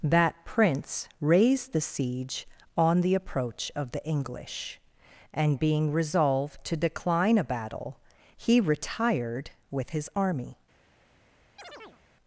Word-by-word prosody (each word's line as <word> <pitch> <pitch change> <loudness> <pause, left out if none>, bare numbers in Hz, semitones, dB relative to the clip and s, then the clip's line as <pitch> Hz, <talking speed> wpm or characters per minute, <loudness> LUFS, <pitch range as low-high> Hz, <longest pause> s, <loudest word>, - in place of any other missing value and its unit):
That 170 +1 +3
prince 185 -12 +1
raised 235 - +4
the 160 - +2
siege 130 -3 -4 0.3
on 165 +2 +5
the 180 +1 +2
approach 130 - -3
of 145 -4 -5
the - - -6
English; 140 -5 -5 0.5
and 150 -2 +1
being 155 -1 +2
resolved 150 -4 +1
to 165 - -3
decline 170 +6 +2
a 205 - +3
battle, 115 -6 -7 0.4
he 240 +1 +5
retired 150 - -1 0.2
with 135 -2 -4
his 155 -2 -4
army. 185 -10 -2
155 Hz, 110 wpm, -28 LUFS, 135-180 Hz, 0.5 s, on